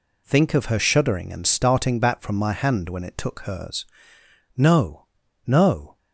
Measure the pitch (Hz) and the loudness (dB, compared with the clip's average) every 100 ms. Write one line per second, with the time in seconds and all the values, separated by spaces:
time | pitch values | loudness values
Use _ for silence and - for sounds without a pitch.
0 | _ _ _ 139 156 143 - 110 - 147 | _ _ _ 2 2 0 0 -2 2 2
1 | 135 92 92 87 87 - 127 127 131 120 | 2 -4 -6 -6 -4 0 2 2 0 0
2 | 120 - - 101 104 101 139 113 87 90 | 0 -2 -4 -2 -2 -2 0 -2 -4 -8
3 | 90 - - - - 92 82 - - _ | -8 -8 -8 -8 -10 -10 -8 -10 -12 _
4 | _ _ _ _ _ - 147 170 87 - | _ _ _ _ _ 2 4 4 2 -6
5 | _ _ _ _ - 139 190 85 71 _ | _ _ _ _ 0 4 4 0 -10 _
6 | _ | _